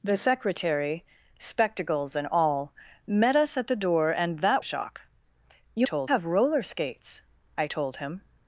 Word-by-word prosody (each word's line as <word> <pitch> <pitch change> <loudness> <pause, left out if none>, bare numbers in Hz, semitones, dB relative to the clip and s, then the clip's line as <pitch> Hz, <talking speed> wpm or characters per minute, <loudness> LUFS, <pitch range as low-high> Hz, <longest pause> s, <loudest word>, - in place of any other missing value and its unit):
The 200 0 +3
secretary, 170 - +2 0.3
spectacles 170 - +1
and 145 0 -3
all, 145 -4 +1 0.3
met 225 +6 +2
us 300 0 +4
at 255 -3 -3
the 255 - 0
door 170 -6 +1
and 170 -1 -2
that 200 - +2
a - - -8
shock. - - -5 0.7
"You 250 +3 +2
told 150 - -1
have 165 - 0
roller 255 - +2
skates," 185 - 0 0.3
I 155 - 0
told 140 -3 -5
him. 155 +7 -9
175 Hz, 155 wpm, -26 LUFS, 150-220 Hz, 0.7 s, us